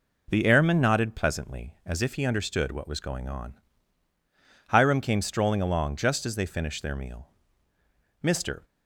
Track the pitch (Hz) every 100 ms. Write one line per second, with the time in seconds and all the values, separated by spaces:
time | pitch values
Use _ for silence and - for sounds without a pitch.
0 | _ _ - 104 107 123 165 170 120 110
1 | 113 - 78 76 - 64 64 - - 85
2 | 123 - 135 110 - 98 67 67 - 73
3 | - 65 64 67 60 - _ _ _ _
4 | _ _ _ _ _ _ _ 110 139 139
5 | 123 104 - - 107 104 90 87 73 73
6 | 120 139 117 107 92 87 80 - 73 69
7 | 65 58 - _ _ _ _ _ _ _
8 | _ _ 165 175 - 135 _ _